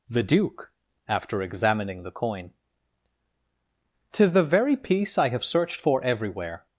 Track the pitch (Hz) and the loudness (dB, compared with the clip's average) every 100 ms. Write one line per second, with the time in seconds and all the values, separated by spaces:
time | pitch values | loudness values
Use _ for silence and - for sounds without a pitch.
0 | _ 117 104 175 190 - - _ _ _ | _ -2 4 2 2 -6 -20 _ _ _
1 | - 101 - 101 95 95 107 107 98 92 | -4 -4 -2 -6 -4 0 2 2 -2 -8
2 | 90 - 117 98 90 _ _ _ _ _ | -12 -6 -6 -6 -12 _ _ _ _ _
3 | _ _ _ _ _ _ _ _ _ _ | _ _ _ _ _ _ _ _ _ _
4 | _ - 202 180 151 180 269 285 - 185 | _ 2 4 4 4 2 2 -2 0 0
5 | 208 - 139 117 - 170 170 - 156 131 | 0 0 0 0 0 0 -2 -2 0 0
6 | 131 113 107 92 85 85 _ | 0 -2 -4 -6 -8 -10 _